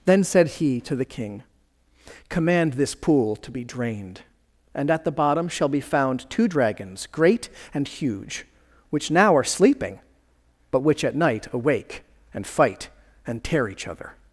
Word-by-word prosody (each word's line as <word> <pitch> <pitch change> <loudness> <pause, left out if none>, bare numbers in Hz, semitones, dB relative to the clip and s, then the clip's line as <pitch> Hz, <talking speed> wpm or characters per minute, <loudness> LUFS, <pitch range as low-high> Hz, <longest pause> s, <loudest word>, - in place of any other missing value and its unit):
Then 190 +1 +6
said 175 -2 +5
he 140 -4 -1
to 140 - -5
the 130 0 -2
king, 110 -6 -11 0.9
"Command 170 -2 +2
this 140 +2 -1
pool 130 -10 +2
to - - -16
be 125 -1 -8
drained, 110 -6 -8 0.5
and 140 - -3
at 160 0 +2
the 170 - -1
bottom 155 +2 +1
shall 160 -3 0
be 145 0 -1
found 130 -3 -1
two 230 +1 +2
dragons, 100 - -2
great 175 +9 +2 0.2
and 140 -2 -2
huge, 115 -11 -6 0.4
which 150 0 -3
now 190 +6 +7
are - - +5
sleeping, 190 - +2 0.7
but - - +2
which 150 +1 +2
at - - -1
night 150 -8 +1
awake 125 -1 -2 0.3
and - - -9
fight - - +1 0.4
and 115 -2 -7
tear 155 -8 0
each 95 - -10
other. - - -13
145 Hz, 165 wpm, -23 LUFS, 120-165 Hz, 0.9 s, now